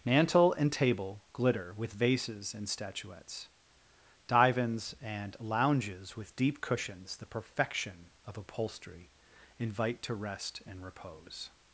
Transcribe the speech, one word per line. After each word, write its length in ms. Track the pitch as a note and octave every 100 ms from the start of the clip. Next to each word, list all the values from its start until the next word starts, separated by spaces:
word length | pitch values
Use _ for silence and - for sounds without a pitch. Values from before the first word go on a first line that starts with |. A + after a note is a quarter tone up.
Mantel 500 | B2 C3+ D#3+ F3+ F3
and 180 | - D3
table 500 | - B2+ G#2 F#2+ G2 _
glitter 440 | - B2 A2+ F2+ G#2
with 160 | A2
vases 600 | G2+ A#2+ B2+ - G#2 G2
and 120 | G#2+ G2+
statuettes. 840 | - G2+ - G2+ F2+ - - - _ _ _ _ _ - _ -
Divans 680 | A#2+ B2 B2 A#2+ A2+ - -
and 360 | A2 G#2 G2+ -
lounges 760 | A2 A2 C#3 D3 G#2 F#2 G2 -
with 200 | G#2 -
deep 240 | C3 C#3+
cushions, 560 | - A#2+ - F#2 F#2 -
the 80 | -
perfection 840 | A2+ - - C3+ - - F2+ F2 _ -
of 120 | G2+
upholstery, 720 | G2 - A2 - - F2 F2 _ _ - - -
invite 440 | A#2 G2+ A2+ A#2+
to 100 | -
rest 480 | A2 G#2 G2 - - -
and 200 | F#2+ F#2
repose. 640 | - F#2 D#2+ E2 - - _ _